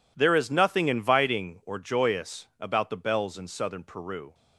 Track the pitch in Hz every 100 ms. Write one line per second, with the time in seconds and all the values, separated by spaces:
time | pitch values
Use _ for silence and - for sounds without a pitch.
0 | _ - 151 165 120 151 190 190 156 120
1 | 107 131 139 113 90 85 - 98 92 123
2 | 123 95 82 - - _ 101 113 107 101
3 | 110 110 101 90 90 - 104 95 85 98
4 | 87 92 71 _ _